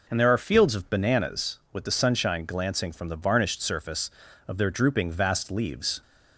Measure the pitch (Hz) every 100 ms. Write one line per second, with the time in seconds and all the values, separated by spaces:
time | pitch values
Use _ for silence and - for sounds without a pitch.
0 | _ 117 120 123 - 220 190 107 - 101
1 | 101 127 76 - - - _ 98 - -
2 | 127 120 107 85 82 90 95 98 90 -
3 | 82 80 95 117 104 - - 80 80 78
4 | - - - - - 95 98 92 135 139
5 | 85 85 95 92 - 95 101 64 - -
6 | _ _ _